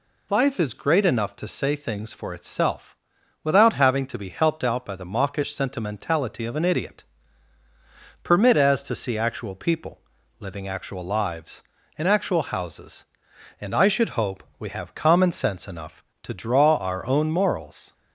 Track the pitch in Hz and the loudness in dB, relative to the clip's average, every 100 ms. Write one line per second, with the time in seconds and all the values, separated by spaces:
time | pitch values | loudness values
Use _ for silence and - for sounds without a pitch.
0 | _ _ _ 208 277 269 147 - 139 175 | _ _ _ 2 2 2 -2 0 2 4
1 | 190 120 101 - - - 139 147 - 104 | 4 2 0 -4 -8 -2 -2 -2 -4 -6
2 | 107 - 101 87 - - 156 82 - _ | -6 -8 -8 -6 -6 0 0 -2 -12 _
3 | _ _ _ _ 151 185 226 123 135 135 | _ _ _ _ 2 6 6 6 4 4
4 | 131 104 95 - 160 156 123 123 - 92 | -4 -6 -8 0 0 2 -2 -2 -4 -8
5 | 90 107 143 - 139 - 135 - 107 104 | -4 0 0 0 -4 -2 -4 -2 -6 -6
6 | - 160 123 - 113 135 175 151 78 - | -2 0 0 -4 -6 -2 0 0 -4 -14
7 | _ _ _ _ _ _ _ _ _ - | _ _ _ _ _ _ _ _ _ -20
8 | - _ - 175 247 175 139 139 - 120 | -20 _ 2 4 6 6 4 2 -2 -4
9 | - 110 113 - 107 92 - 160 - - | -2 -2 -2 -4 -8 -4 -2 -2 -4 -14
10 | _ _ _ _ 101 98 95 95 - 95 | _ _ _ _ -10 -8 -6 -6 -6 -8
11 | 90 107 98 85 80 - _ _ _ - | -2 0 0 -4 -12 -20 _ _ _ -4
12 | 170 202 - 175 - 98 90 - 80 - | 0 0 0 -2 0 -4 -4 -10 -16 -16
13 | - _ _ - - _ 98 113 202 202 | -18 _ _ -20 -20 _ -4 2 2 2
14 | 220 - 101 95 - _ 107 110 90 - | 0 0 -2 -4 -16 _ -8 -8 -10 0
15 | 156 175 180 - 113 92 - 85 80 - | 4 4 4 2 -2 -2 -8 -8 -10 -14
16 | _ _ - 87 110 131 151 156 92 92 | _ _ -10 -8 0 4 4 4 0 -4
17 | - 139 156 165 190 90 73 - - _ | 0 0 2 2 0 0 -6 -14 -16 _
18 | _ | _